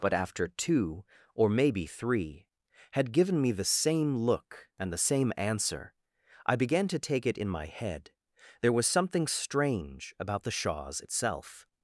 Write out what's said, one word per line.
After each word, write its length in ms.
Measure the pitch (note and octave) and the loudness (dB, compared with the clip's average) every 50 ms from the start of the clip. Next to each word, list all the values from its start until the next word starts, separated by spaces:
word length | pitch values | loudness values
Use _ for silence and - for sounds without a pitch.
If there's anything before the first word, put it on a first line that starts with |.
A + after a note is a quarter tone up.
But 120 | G2 G2 F#2 | 2 2 2
after 360 | F2 F#2 - - - F2+ F2 | 2 0 -2 -2 -4 -4 -4
two, 560 | _ - - - E3+ C#3 G2 D#2+ D#2+ G2 - _ - - _ _ _ | _ -6 -2 0 2 2 2 0 -4 -10 -14 _ -20 -20 _ _ _
or 140 | - A2 | 2 4
maybe 380 | G#2 G#2 A#2+ C#3+ D3 A2+ G2 E2 | 4 4 4 4 2 2 0 -6
three, 640 | D2+ - - A#2 A#2+ B2 A2 E2+ D#2 D2 - _ _ _ _ _ _ _ - - _ | -6 -8 -6 -2 0 0 0 0 -4 -10 -16 _ _ _ _ _ _ _ -20 -20 _
had 220 | - C#3 C3+ A#2+ A2+ | -2 -2 -2 2 4
given 280 | D3+ F3+ G3 F#3 D#3 | 2 4 4 4 2
me 120 | C3+ B2 G#2+ | 2 2 2
the 100 | F#2 F#2+ | 0 0
same 540 | - - - - D#3 D#3+ D#3+ D3+ D3 C3+ | 0 0 0 2 0 2 2 2 2 0
look 520 | A#2 A2+ A#2+ A2 - _ _ - - - _ _ | 2 2 2 2 0 _ _ -20 -20 -20 _ _
and 140 | - F#2+ F#2 | -6 -6 -4
the 60 | E2+ | -2
same 340 | E2 - - C#3+ C3+ C3 A#2+ - | 0 0 2 2 2 2 0 0
answer, 560 | - G2 G#2+ A2 G#2 - - - C#2+ - - _ _ _ _ _ _ _ _ - - - | -2 -2 -2 -2 -2 -2 -4 -4 -6 -10 -14 _ _ _ _ _ _ _ _ -20 -4 0
I 100 | - B2 | 0 2
began 340 | A#2+ C3 A#2+ D3 F3+ G3+ F#3 | 2 2 2 2 2 2 0
to 100 | F3+ D3+ | -2 -4
take 260 | - - D3 B2+ - | -2 0 -2 0 0
it 120 | B2 - | 0 0
in 100 | - G#2 | 0 -2
my 200 | G2+ F2+ D#2+ D2+ | -2 -2 -4 -6
head 440 | D#2 - - A#2 G#2 E2 D2 - - _ _ _ _ _ _ - - - _ | -10 -10 -6 -6 -6 -6 -6 -10 -18 _ _ _ _ _ _ -20 -20 -8 _
there 100 | - A#2+ | 2 4
was 160 | A#2 A#2+ A#2 | 4 4 2
something 400 | - - - G3 F3+ - F3 D#3+ | 4 2 2 0 2 0 0 0
strange 880 | C#3+ - - - - - C#3 C#3+ C#3+ B2+ F#2 D2+ C2+ C2+ B1+ - - - | 0 -2 -4 -6 -2 0 0 2 2 0 -2 -4 -8 -12 -14 -16 -18 -10
about 260 | - G2 G2 G#2 G2+ - | -8 -6 -4 -4 -4 -4
the 80 | A2 | -4
Shaws 500 | - - - G#2 D#2+ D2 C#2 C#2 C2+ - | -4 -2 -2 -2 -4 -4 -8 -8 -10 -10
itself. 640 | - - - - B2+ A2+ F2 C#2+ - - - - - _ _ _ | -10 -6 -4 -2 -2 -2 -2 -4 -10 -14 -20 -20 -20 _ _ _